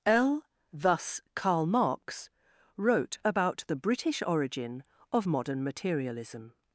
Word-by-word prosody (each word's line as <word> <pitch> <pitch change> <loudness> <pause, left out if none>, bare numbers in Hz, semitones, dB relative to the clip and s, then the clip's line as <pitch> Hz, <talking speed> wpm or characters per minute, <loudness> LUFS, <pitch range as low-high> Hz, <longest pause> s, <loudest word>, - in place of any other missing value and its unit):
l 255 +8 +5 0.3
Thus 170 +2 +1
Karl 170 -5 +2
Marx 245 +7 0 0.5
wrote 230 +3 +2
about 195 -4 +2
the 160 - -1
British 245 - 0
origin 135 -6 -2 0.3
of 235 -5 +2
modern 135 -5 -1
materialism. 125 - -4
170 Hz, 105 wpm, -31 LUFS, 135-215 Hz, 0.5 s, l